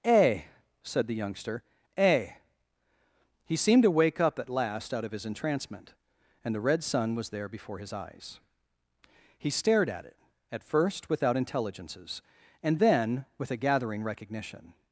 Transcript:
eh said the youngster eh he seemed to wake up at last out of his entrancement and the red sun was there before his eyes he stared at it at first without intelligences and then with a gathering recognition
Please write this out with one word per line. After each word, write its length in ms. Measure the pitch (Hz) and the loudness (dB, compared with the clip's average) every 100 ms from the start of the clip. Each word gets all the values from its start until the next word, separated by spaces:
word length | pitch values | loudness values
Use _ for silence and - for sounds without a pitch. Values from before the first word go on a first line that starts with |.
eh 380 | 226 233 147 95 - _ _ _ | 6 6 6 2 -8 _ _ _
said 240 | - 139 113 | -4 -2 0
the 80 | |
youngster 480 | 110 101 95 - 113 _ _ _ - | -2 -4 -6 -8 -8 _ _ _ 2
eh 360 | 196 147 92 - _ _ _ _ _ _ _ _ _ _ | 4 4 0 -16 _ _ _ _ _ _ _ _ _ _
he 100 | _ | _
seemed 280 | 165 - 240 | 0 6 6
to 80 | 220 | 6
wake 280 | 160 160 - | 6 4 4
up 200 | 165 - | 0 0
at 100 | 123 | -4
last 440 | 127 113 107 - | -2 -2 -4 -6
out 100 | 120 | -6
of 80 | 107 | -4
his 140 | 104 | -6
entrancement 680 | 110 107 156 143 - 98 - _ _ _ _ _ | -6 -4 -4 -4 -6 -14 -16 _ _ _ _ _
and 120 | 120 | -4
the 60 | 110 | -2
red 220 | 120 160 | 0 0
sun 320 | - 131 113 | 0 -2 0
was 140 | 117 110 | -4 -6
there 180 | 104 101 | -8 -8
before 320 | 104 - 98 | -10 -12 -12
his 140 | 101 | -8
eyes 460 | 101 85 - - - _ _ _ _ _ _ _ _ _ _ | -10 -10 -14 -18 -20 _ _ _ _ _ _ _ _ _ _
he 120 | 151 | -4
stared 400 | - - 220 156 | 0 4 4 2
at 160 | 90 | -4
it 120 | 78 _ _ _ _ | -12 _ _ _ _
at 120 | 120 | -10
first 460 | - 156 185 - - | 0 2 2 -2 -6
without 280 | 156 131 127 | 0 2 0
intelligences 840 | 123 139 107 95 87 92 87 - _ _ _ _ | -2 -4 -4 -8 -14 -14 -14 -14 _ _ _ _
and 180 | 156 156 | -2 4
then 460 | 226 143 113 127 135 _ | 4 4 2 -2 -6 _
with 120 | 131 | -6
a 60 | 120 | -2
gathering 460 | 135 139 117 107 | 0 0 0 -4
recognition 720 | 110 104 98 110 98 - 82 _ _ | -6 -8 -10 -10 -10 -16 -20 _ _